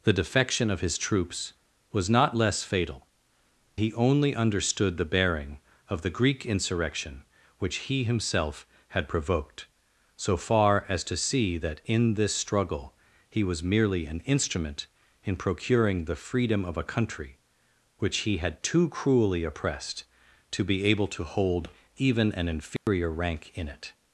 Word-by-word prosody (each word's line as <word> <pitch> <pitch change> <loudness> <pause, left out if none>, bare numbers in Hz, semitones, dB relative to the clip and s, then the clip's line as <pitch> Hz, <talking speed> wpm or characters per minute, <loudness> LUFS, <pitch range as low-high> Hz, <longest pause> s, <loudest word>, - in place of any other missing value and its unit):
The 110 - +6
defection 115 +5 +2
of 95 - -3
his - - 0
troops - - -2 0.4
was 100 -1 -1
not 120 +1 +5
less 110 -2 +2
fatal, 85 -9 -2 0.7
he 110 +1 0
only 140 +3 +4
understood 105 -4 +1
the 90 -3 -2
bearing 80 -6 +1 0.3
of - - -4
the - - -1
Greek 130 +2 +2
insurrection 90 -7 -2 0.4
which - - -2
he 135 -1 0
himself 100 -10 -1 0.2
had - - -2
provoked, - - -3 0.5
so - - +1
far 105 -3 +4
as 90 -3 0
to - - -4
see 110 -10 +1
that 80 -2 -5
in 115 0 +3
this 105 -1 +1
struggle 100 -3 -1 0.4
he 110 - 0
was 90 -4 -2
merely 95 -3 +2
an 80 +2 -7
instrument 130 - 0 0.4
in - - -3
procuring 105 -8 +1
the - - -4
freedom 115 -6 0
of 85 -2 -7
a 80 - -3
country 95 - -4 0.6
which - - 0
he 105 - +2
had 85 -2 -4
too 170 0 +3
cruelly 110 - +2
oppressed 80 -2 -5 0.5
to - - 0
be 95 0 0
able 105 -1 +4
to - - -6
hold 90 -3 -1 0.3
even 115 -6 +3
an 85 -2 -2
inferior 85 +3 -2
rank 80 -1 -4
in 80 -5 -7
it. 75 - -13
100 Hz, 150 wpm, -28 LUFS, 85-115 Hz, 0.7 s, The